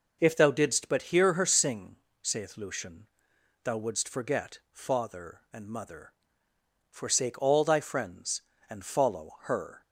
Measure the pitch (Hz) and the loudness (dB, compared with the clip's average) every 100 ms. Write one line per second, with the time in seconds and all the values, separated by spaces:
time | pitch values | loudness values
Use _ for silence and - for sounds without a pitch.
0 | _ _ 165 - 151 131 147 - - 135 | _ _ 2 6 6 6 2 0 0 -2
1 | - 175 190 170 185 - 147 107 90 95 | 2 4 4 2 2 2 2 -4 -12 -20
2 | _ _ - 117 95 - 98 - 92 85 | _ _ -6 -6 -6 -10 -10 -8 -12 -16
3 | 104 _ _ _ _ _ - 110 113 104 | -20 _ _ _ _ _ -6 -4 -4 -4
4 | - 135 117 135 - - _ - - 127 | -4 -6 -2 -4 -4 -18 _ -14 -2 -2
5 | 113 90 85 - _ 117 104 113 98 76 | -2 -10 -14 -18 _ -16 -10 -10 -10 -14
6 | 76 _ _ _ _ _ _ _ _ - | -18 _ _ _ _ _ _ _ _ -10
7 | 123 - 127 - 135 151 156 156 - 139 | -2 0 -2 0 4 4 6 2 2 -6
8 | 101 90 - - _ _ _ 107 - - | -6 -10 -8 -8 _ _ _ -14 -4 2
9 | 131 87 78 - - 117 76 - _ | 2 0 -12 -16 -4 -4 -4 -16 _